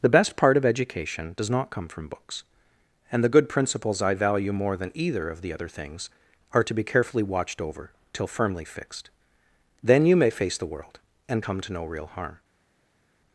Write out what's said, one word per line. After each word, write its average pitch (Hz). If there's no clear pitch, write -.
The 131
best 160
part 135
of 135
education 85
does 107
not 127
come 87
from 80
books, -
and 117
the 117
good 139
principles 110
I 98
value 101
more 98
than 90
either 135
of 82
the 87
other 82
things 78
are 117
to -
be 110
carefully 117
watched 92
over 78
till 98
firmly 95
fixed; -
then 135
you 180
may 139
face -
the 92
world, -
and 113
come 95
to 98
no 85
real 78
harm. 80